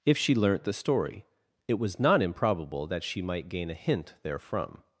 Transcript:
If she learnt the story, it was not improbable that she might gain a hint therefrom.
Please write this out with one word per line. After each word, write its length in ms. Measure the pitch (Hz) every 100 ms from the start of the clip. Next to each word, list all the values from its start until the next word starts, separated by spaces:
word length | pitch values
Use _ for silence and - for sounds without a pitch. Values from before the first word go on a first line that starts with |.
If 120 | - 147
she 160 | -
learnt 300 | 120 101 95
the 100 | -
story, 520 | 101 - 131 71 - _ _ _ _ -
it 80 |
was 240 | 107 110 -
not 220 | 135 190
improbable 680 | 92 - 113 90 76 71 78
that 160 | 87
she 180 | - 101
might 280 | 90 87 85
gain 200 | 90 85
a 60 |
hint 400 | 82 - 107 73 -
therefrom. 600 | 78 71 - 107 - - _ _